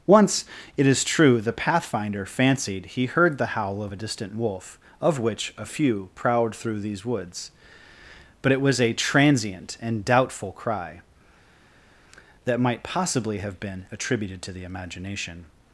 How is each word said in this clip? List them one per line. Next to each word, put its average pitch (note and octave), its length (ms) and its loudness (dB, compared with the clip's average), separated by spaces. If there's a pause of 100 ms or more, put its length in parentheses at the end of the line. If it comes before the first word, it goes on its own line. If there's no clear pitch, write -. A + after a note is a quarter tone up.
Once, G3+ 380 8 (320)
it C#3 100 4
is C3+ 160 4
true, C3 360 6
the A2 140 -2
Pathfinder G#2+ 720 -2
fancied B2+ 600 0
he B2+ 200 -4
heard D#3+ 320 2
the A#2+ 100 0
howl G2+ 360 -4
of G2+ 100 -8
a G2+ 40 -10
distant G#2 400 -10
wolf, G#2+ 440 -6 (220)
of D3 180 0
which A2 380 -2
a G#2+ 80 -12
few G#2+ 500 -2
prowled A#2 400 0
through A2 240 -4
these G2+ 260 -6
woods; F#2+ 460 -8 (880)
but C3 100 4
it C3+ 100 2
was C#3 180 2
a A#2 140 4
transient A2 880 2
and A2+ 240 -4
doubtful B2 480 2
cry, F2+ 480 -6 (1400)
that A#2+ 160 0
might A#2+ 220 2
possibly A2+ 560 -4
have G2 220 -8
been F#2+ 320 -10
attributed G2+ 500 -4
to G2 100 -12
the F2+ 120 -12
imagination. F2+ 840 -10 (280)